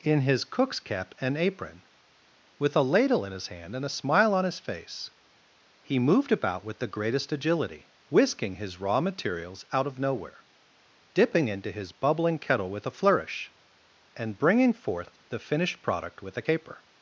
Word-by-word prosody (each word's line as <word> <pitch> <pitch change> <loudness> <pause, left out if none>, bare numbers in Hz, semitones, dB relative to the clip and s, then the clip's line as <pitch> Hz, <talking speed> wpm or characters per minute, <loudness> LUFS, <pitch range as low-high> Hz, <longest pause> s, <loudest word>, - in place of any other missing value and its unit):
In 155 -2 +4
his 130 -2 +3
cook's 260 +1 0
cap 95 0 -6
and 130 +2 0
apron, 170 - -2 0.7
with 145 0 0
a 155 - +7
ladle 200 - +4
in 100 - -8
his 95 -1 -7
hand 85 +6 -12
and 130 +2 -4
a 140 - -3
smile 200 +10 +5
on 185 -1 +3
his 180 0 -3
face, 185 - -8 0.7
he 135 - -1
moved 190 - +4
about 100 - 0
with 110 0 -9
the - - -3
greatest 125 +7 -2
agility, 155 +3 -1 0.2
whisking 115 - +3
his 95 -2 -9
raw 100 +8 +2
materials 95 - -5
out 135 +1 +2
of 135 -2 -7
nowhere, 135 -1 -4 0.7
dipping 160 -7 +4
into 100 -2 -5
his 100 -4 -9
bubbling 160 - +1
kettle 125 -10 0
with 105 +1 -8
a - - -5
flourish, - - +2 0.6
and 110 -3 -6
bringing 240 - +6
forth 90 - -7
the - - -5
finished 170 +4 -1
product - - -4
with 95 -1 -12
a - - -4
caper. 160 0 -2
135 Hz, 175 wpm, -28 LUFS, 100-170 Hz, 0.7 s, a